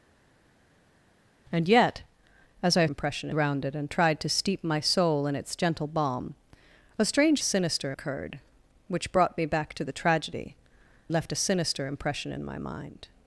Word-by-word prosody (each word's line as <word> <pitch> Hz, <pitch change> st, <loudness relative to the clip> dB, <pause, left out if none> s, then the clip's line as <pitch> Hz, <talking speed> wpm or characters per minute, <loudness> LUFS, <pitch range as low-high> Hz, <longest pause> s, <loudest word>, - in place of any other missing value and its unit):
And 165 Hz, 0 st, 0 dB
yet, 235 Hz, +3 st, +6 dB, 0.6 s
as 180 Hz, -1 st, +4 dB
I 165 Hz, -3 st, +5 dB
impression 145 Hz, -1 st, -4 dB
round 145 Hz, -3 st, 0 dB
it 135 Hz, +2 st, -5 dB
and 145 Hz, -1 st, -5 dB
tried 160 Hz, -3 st, +3 dB
to 155 Hz, -, -3 dB
steep 190 Hz, +4 st, +1 dB
my 155 Hz, -2 st, 0 dB
soul 155 Hz, -4 st, +3 dB
in 145 Hz, -, -2 dB
its 135 Hz, -, -6 dB
gentle 165 Hz, -4 st, -1 dB
balm, 145 Hz, -5 st, -3 dB, 0.6 s
a 220 Hz, -, +3 dB
strange 285 Hz, +5 st, +4 dB
sinister 170 Hz, -8 st, +1 dB
occurred, 135 Hz, -, -8 dB, 0.5 s
which 175 Hz, -2 st, -4 dB
brought 180 Hz, -2 st, +3 dB
me 165 Hz, -1 st, 0 dB
back 155 Hz, -1 st, -3 dB
to 160 Hz, -, -5 dB
the 135 Hz, -, -7 dB
tragedy 160 Hz, -1 st, -1 dB, 0.6 s
left 165 Hz, -2 st, -1 dB
a 150 Hz, -, -4 dB
sinister 165 Hz, -7 st, +1 dB
impression 140 Hz, -, -5 dB
in 70 Hz, +1 st, -8 dB
my 70 Hz, -2 st, -10 dB
mind. -, -, -11 dB
155 Hz, 160 wpm, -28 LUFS, 145-175 Hz, 0.6 s, yet